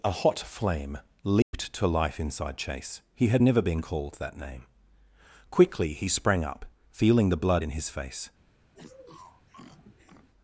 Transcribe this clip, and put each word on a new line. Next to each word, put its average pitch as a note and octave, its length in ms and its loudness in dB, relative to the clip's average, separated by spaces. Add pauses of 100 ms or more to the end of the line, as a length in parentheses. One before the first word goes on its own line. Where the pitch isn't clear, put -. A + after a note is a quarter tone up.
A G#2 60 0
hot - 300 0
flame D2 580 -4 (260)
leaped - 500 0
to - 120 -2
life D#2+ 340 0
inside D2 380 -6
Chase. - 460 -10 (100)
He B2 140 2
had B2 160 4
never B2 200 6
been E2 220 0
called C#2+ 380 -6
that - 180 -10
name. C2+ 300 -14 (800)
Quickly F#2 440 4
he G2 140 -6
sprang F#2 360 0
up, C#2 220 -10 (260)
feeling A2 380 4
the F2+ 60 4
blood F2 280 2
in D2+ 100 -6
his D2+ 180 -8
face. - 400 -12 (2250)